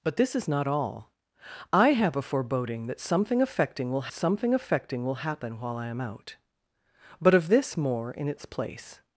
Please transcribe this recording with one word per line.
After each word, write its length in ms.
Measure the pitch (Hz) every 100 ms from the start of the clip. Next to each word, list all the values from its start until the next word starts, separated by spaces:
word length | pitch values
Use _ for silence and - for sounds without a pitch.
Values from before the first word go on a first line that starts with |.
But 140 | 160 147
this 180 | 254
is 140 | 262 175
not 180 | 143 139
all: 460 | 147 120 110 - _ _ _ - - -
I 180 | 175 254
have 260 | 254 196 139
a 60 |
foreboding 640 | - 135 120 131 120 117 117
that 140 | 131
something 420 | - 175 208 247
affecting 480 | 254 - 143 - 123
will 220 | 131 131
something 420 | - 170 202 240
affecting 480 | 254 - 147 - 123
will 220 | 127 131
happen 340 | 156 151 117 110
while 180 | 123 117
I 100 | 117
am 140 | 117
out. 360 | 123 - - - _ _ _ _ _ _ - -
But 140 | 165
of 140 | 185 160
this 280 | 233 269 -
more 340 | 139 120 117
in 160 | - 143
its 200 | - -
place. 540 | - 117 - - - _